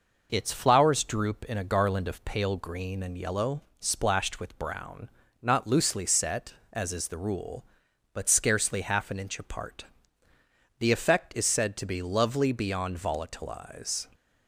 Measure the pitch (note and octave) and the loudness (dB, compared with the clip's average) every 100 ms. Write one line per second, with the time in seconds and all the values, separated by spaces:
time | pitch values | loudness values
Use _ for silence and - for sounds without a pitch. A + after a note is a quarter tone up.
0 | _ _ _ G#2 - - C3+ B2+ D#3 C#3 | _ _ _ -4 -2 0 6 8 8 4
1 | - G#2+ G#2 G#2+ - G#2+ F#2+ G2+ G2+ G2 | 0 0 0 -2 -4 -4 0 2 2 2
2 | F2 - - A2 G2 F#2+ F2 F2 F#2 F#2+ | -2 -6 -6 -2 0 -2 -6 -6 -6 -4
3 | F#2 F2+ F2+ F#2+ A#2 D3 _ _ - - | -6 -6 -4 -2 -2 -2 _ _ -4 0
4 | A2 F#2+ - - F2 - D#2 - - - | 2 2 0 -6 -10 -6 -6 -6 -10 -14
5 | - _ _ _ A#2 C3 G#2+ C#3 - G#2 | -16 _ _ _ 0 0 4 2 2 -2
6 | F2 - D#2+ G#2+ - - _ A2+ F2 F2+ | 0 0 0 -4 -8 -20 _ -6 -4 -4
7 | - E2 G#2 F2+ E2+ - - _ _ _ | -6 -4 -4 -4 -6 -12 -14 _ _ _
8 | _ G#2 - - A#2+ G#2+ - G2+ - G2+ | _ -4 4 4 4 2 2 -2 0 -2
9 | - G2 G2+ - - - - - - _ | 0 -8 -6 -10 -8 -8 -8 -14 -20 _
10 | _ _ _ _ _ _ _ _ A#2 A2+ | _ _ _ _ _ _ _ _ 2 4
11 | - F3 - A#2 - - G#2+ - G2 F2+ | 4 4 2 -2 0 2 0 -2 -6 -4
12 | F2+ G2+ A#2 C3+ C#3 A#2+ G2+ F#2+ F#2 E2+ | 0 2 2 2 0 2 -2 -2 -4 -4
13 | F#2 D#2 D#2+ - - - - - - - | -2 -2 -4 -8 -10 -10 -12 -12 -6 -6
14 | - _ _ _ | -8 _ _ _